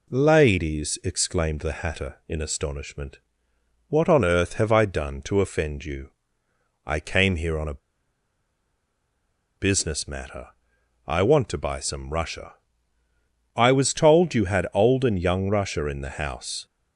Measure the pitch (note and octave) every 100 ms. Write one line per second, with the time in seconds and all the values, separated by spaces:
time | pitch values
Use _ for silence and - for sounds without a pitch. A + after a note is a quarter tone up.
0 | _ B2 D3 D#3+ C#3 F2+ E2 D2+ - -
1 | F#2 - - F2+ D#2+ D2+ D#2 D2+ E2+ D2+
2 | C#2 - - E2 D2 - D2+ C#2+ - -
3 | C#2+ - _ _ _ _ _ _ _ D3+
4 | E3 D#3 F2 F2 F2 - A2 A2 G#2+ F2
5 | C#2+ C#2 - G2+ F#2+ - D#2 D2 D2 C#2
6 | C2+ _ _ _ _ _ _ _ - D#2
7 | - F#2+ F#2+ F2 E2 D#2 D#2 C#2+ _ _
8 | _ _ _ _ _ _ _ _ _ _
9 | _ _ _ _ _ _ G2 G2 E2+ D2
10 | - C2+ C2 C2 A#1+ _ _ _ _ _
11 | - D#2+ G2+ D3+ A2 D#2 D2 C2+ - C#2
12 | C2+ D#2+ E2 - E2 - _ _ _ _
13 | _ _ _ _ _ - B2 C3+ C3 -
14 | D#3+ E3 E3+ A#2+ F#2 G2 F2 G2+ A2+ C3
15 | C3 F#2+ F2 F#2 G2 G#2 G2 - D2 C#2
16 | C2+ - D2 B1+ - - - _ _